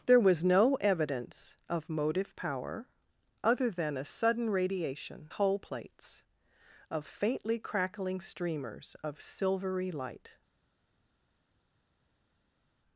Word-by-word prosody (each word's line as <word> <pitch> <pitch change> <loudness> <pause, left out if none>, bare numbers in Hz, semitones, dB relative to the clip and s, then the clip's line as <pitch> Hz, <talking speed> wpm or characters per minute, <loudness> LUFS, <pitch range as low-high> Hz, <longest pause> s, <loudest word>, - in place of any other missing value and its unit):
There 250 0 +10
was 185 -7 +5
no 200 +9 +7
evidence 155 - -1
of 170 -2 -2
motive 155 +5 -1
power 175 - -5 0.5
other 245 +2 +4
than 160 -8 -2
a 135 - -4
sudden 230 +7 +1
radiation 185 -6 -2
hull 200 -1 +2
plates - - -11 0.7
of 155 -2 -3
faintly 225 +1 -1
crackling 185 -3 -2
streamers 160 - -5
of 150 -1 -6
silvery 190 -1 -1
light. 130 -5 -8
185 Hz, 95 wpm, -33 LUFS, 155-205 Hz, 0.7 s, There